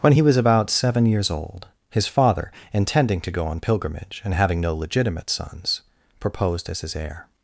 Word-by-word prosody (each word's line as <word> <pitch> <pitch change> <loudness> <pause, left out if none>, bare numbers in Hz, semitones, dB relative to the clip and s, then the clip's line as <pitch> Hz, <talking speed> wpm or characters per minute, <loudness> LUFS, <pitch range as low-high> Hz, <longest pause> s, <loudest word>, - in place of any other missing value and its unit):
When 150 - +8
he 150 +3 +7
was 145 -4 +6
about 115 -3 +4
seven 120 -2 +3
years 105 -3 +2
old 90 +3 -8 0.2
his - - +1
father, - - +2 0.2
intending 105 - +2
to - - -6
go 85 -2 -3
on 80 +1 -5
pilgrimage 110 -1 -4
and 95 - -3
having 90 -2 +2
no 85 -2 -1
legitimate 80 +3 -2
sons, - - -2 0.4
proposed 85 -2 -3
as - - -6
his 80 +1 -7
heir. 75 -1 -10
100 Hz, 185 wpm, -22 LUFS, 85-115 Hz, 0.4 s, When